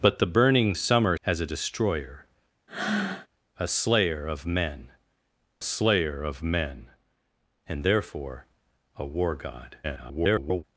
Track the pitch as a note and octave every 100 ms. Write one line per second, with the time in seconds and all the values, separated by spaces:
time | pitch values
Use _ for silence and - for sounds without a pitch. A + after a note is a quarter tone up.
0 | - - F#2+ F#2+ C3 C3 A2 F2+ - A#2+
1 | G#2 E2+ - F2 D#2+ D2+ - - G#2+ D#2+
2 | C2+ C#2 _ _ _ _ _ - - G#2
3 | F#2+ F#2 - _ _ - E2+ - A2 A2+
4 | F2+ D#2 D2+ D2 D#2+ F2+ D#2+ C#2 B1+ _
5 | _ _ _ _ _ _ - - A2 G2+
6 | D#2+ C#2+ D2+ C#2 E2 E2+ D2 B1+ A#1 _
7 | _ _ _ _ _ _ - D2 E2 G#2+
8 | - D#2 C#2 B1+ - _ _ _ _ -
9 | C#2+ D#2+ F2 D2 C#2 B1 C2 - D2+ C#2
10 | A#1 C#2 F2 G#2+ C#2 F2+ -